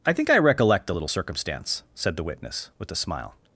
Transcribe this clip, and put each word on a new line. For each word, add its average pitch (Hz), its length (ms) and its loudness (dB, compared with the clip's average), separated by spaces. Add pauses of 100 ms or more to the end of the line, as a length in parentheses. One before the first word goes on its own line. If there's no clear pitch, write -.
"I 170 100 2
think 302 180 2
I 277 80 8
recollect 123 500 4
a 90 60 -2
little 80 160 -4
circumstance," - 760 -6 (120)
said 85 220 -2
the 82 60 -6
witness, - 540 -8
with - 140 -12
a - 40 -8
smile. 65 420 -6 (180)